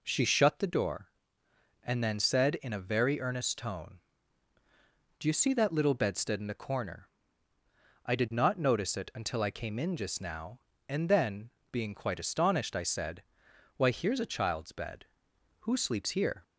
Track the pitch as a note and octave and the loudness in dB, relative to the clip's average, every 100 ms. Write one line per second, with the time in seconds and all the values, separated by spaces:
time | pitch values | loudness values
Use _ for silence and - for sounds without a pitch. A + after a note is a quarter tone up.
0 | - - A#2 - C#3+ - F2+ C#3+ F2+ D2+ | -4 0 2 6 4 4 -2 0 0 -4
1 | - _ _ _ _ _ _ _ - B2 | -10 _ _ _ _ _ _ _ -4 0
2 | A2+ G#2+ - C3 C3+ D3+ B2 G#2 F#2+ A2 | 0 0 2 4 2 0 -4 -6 0 2
3 | B2+ D3 B2+ B2 A#2+ - A#2+ F2+ F2+ F2+ | 2 2 -2 -4 -4 -4 -6 -6 -10 -16
4 | _ _ _ _ _ _ _ _ _ _ | _ _ _ _ _ _ _ _ _ _
5 | _ _ D3 D#3 C4+ B3+ G#3+ D#3+ D3 B2+ | _ _ 0 2 2 4 2 4 2 4
6 | G#2 F#2+ - G#2 G#2 G#2 - C3 G2+ E2+ | 0 0 -2 -2 -4 -8 -4 -4 -4 -10
7 | - _ _ _ _ _ _ _ _ _ | -16 _ _ _ _ _ _ _ _ _
8 | - B2 A#2+ A#2 D3 G3 C#3+ A2 F#2+ - | -2 0 0 2 2 4 2 2 2 -4
9 | F#2+ A2 A2 A#2+ G#2 - A2 G#2+ E3+ E3 | -6 -8 -4 -2 -2 -2 -6 -2 -2 -2
10 | G2 - F2+ D#2+ E2 B2 _ _ - D3 | -4 -4 -6 -8 -10 -14 _ _ -6 -2
11 | E3 G3 A#2 G2+ A2+ _ _ A#2+ G#2+ G2+ | 4 4 4 -4 -12 _ _ -4 -2 -4
12 | G#2+ F2+ - - F3+ E3+ - F#2 F2 - | -4 -4 -4 2 2 2 -2 -4 -4 -4
13 | D#2+ F2+ _ _ _ - _ - C3 A#2 | -4 -8 _ _ _ -20 _ 2 2 2
14 | F#3+ C4 A3+ - F#2 D#2+ - - E2 - | -2 -2 -4 0 0 0 -6 -8 -8 -10
15 | - _ _ _ _ _ - B3+ - G#2+ | -20 _ _ _ _ _ -2 -2 0 -2
16 | - F#3+ F3 - _ | -2 -2 -2 -4 _